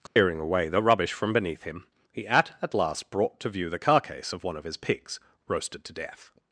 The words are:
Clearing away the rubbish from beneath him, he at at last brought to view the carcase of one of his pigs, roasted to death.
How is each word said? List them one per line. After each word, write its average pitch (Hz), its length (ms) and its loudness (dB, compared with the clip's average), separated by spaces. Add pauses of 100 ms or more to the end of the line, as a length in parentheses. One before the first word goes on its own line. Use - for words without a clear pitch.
Clearing 90 360 4
away 82 280 0
the 90 140 2
rubbish 110 320 4
from - 180 -2
beneath 95 320 0
him, 82 220 -10 (240)
he 104 160 -10
at 127 260 2 (100)
at 170 120 -4
last 82 360 0
brought 101 320 0
to 120 80 -4
view 92 200 -4
the 85 100 -4
carcase - 540 2
of 90 120 -10
one 87 120 -4
of 76 80 -10
his 80 120 -8
pigs, - 420 -4 (300)
roasted - 380 -6
to - 60 -14
death. - 380 -12 (220)